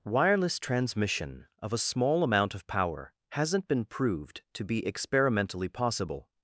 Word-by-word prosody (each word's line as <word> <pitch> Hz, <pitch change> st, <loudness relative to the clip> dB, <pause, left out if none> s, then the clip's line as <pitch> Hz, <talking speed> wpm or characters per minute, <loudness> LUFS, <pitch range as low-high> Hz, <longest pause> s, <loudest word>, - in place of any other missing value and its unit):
Wireless 175 Hz, -, +3 dB
transmission 105 Hz, -, -2 dB
of 110 Hz, -, -8 dB
a 120 Hz, -, 0 dB
small 130 Hz, +9 st, +2 dB
amount 100 Hz, -7 st, +3 dB
of 95 Hz, -, -12 dB
power -, -, -3 dB, 0.2 s
hasn't 180 Hz, +6 st, 0 dB
been 125 Hz, -6 st, +1 dB
proved 105 Hz, -, -4 dB
to -, -, -6 dB
be 115 Hz, -1 st, -2 dB
experimentally 100 Hz, -9 st, +1 dB
possible. 120 Hz, +2 st, -3 dB
120 Hz, 140 wpm, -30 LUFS, 100-135 Hz, 0.2 s, Wireless